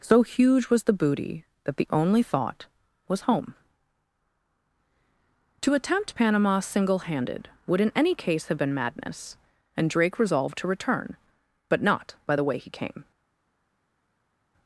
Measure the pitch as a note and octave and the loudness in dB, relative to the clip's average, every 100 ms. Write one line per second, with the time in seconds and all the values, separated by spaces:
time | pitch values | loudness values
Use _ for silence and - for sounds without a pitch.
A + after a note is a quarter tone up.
0 | - A#3 A#3 - B3+ C4 A#3+ A#3+ - G3 | -2 -2 -2 0 2 2 0 0 0 -2
1 | D3 C#3 - D#3+ - _ - C#3+ - - | -2 -2 -6 -10 -14 _ -8 -4 -2 0
2 | E3 A3+ A#3+ C3+ A#2 - - _ _ _ | 2 0 0 -2 -4 -8 -20 _ _ _
3 | _ F#3+ - G3+ - - _ _ _ _ | _ -2 0 0 -2 -16 _ _ _ _
4 | _ _ _ _ _ _ _ _ _ _ | _ _ _ _ _ _ _ _ _ _
5 | _ _ _ _ _ _ - C#4 - F#4 | _ _ _ _ _ _ 2 2 2 0
6 | G#4 - A3+ G#3 G3+ G3 - G3+ F#3+ F#3 | 0 2 4 4 4 2 0 0 2 0
7 | E3+ C#3+ A#2+ - - - - F#3 G#3+ - | 0 -2 -2 -6 -12 -16 -2 2 2 4
8 | E4 F4+ - D#3+ - D#3 C#3 C#3 A#2+ - | 2 2 0 -2 -2 -2 0 0 -2 -6
9 | - - - - _ _ _ - D#3+ E3 | -12 -12 -16 -18 _ _ _ -2 0 4
10 | E3+ - G#3+ D3+ C#3+ - F3+ F#3+ - G3 | 2 2 2 2 0 -4 -4 -2 0 -2
11 | - - _ _ _ _ _ D#3+ F#3+ F3 | -2 -14 _ _ _ _ _ 2 2 0
12 | - - - D3 C#3+ C#3 - - - - | -4 -12 -2 0 0 -2 -8 -10 -10 -10
13 | - _ _ _ _ _ _ _ _ _ | -18 _ _ _ _ _ _ _ _ _
14 | _ _ _ _ _ _ | _ _ _ _ _ _